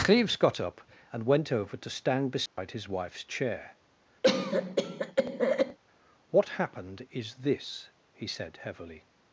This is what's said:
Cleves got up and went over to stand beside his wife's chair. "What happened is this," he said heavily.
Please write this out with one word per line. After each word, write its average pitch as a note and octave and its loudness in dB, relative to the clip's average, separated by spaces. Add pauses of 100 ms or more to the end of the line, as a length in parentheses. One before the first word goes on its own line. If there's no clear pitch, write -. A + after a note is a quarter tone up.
Cleves G#3+ 6
got - 4
up F2+ -6 (300)
and A2+ -6
went A2+ 4
over G#2 -2
to - -12
stand C3+ 0
beside F#2+ -6
his G2+ -10
wife's F2+ -6
chair. - -6 (2500)
"What G3 4
happened G2 -6
is A2 -8
this," - -2 (240)
he - -10
said E2+ -8
heavily. E2+ -12 (260)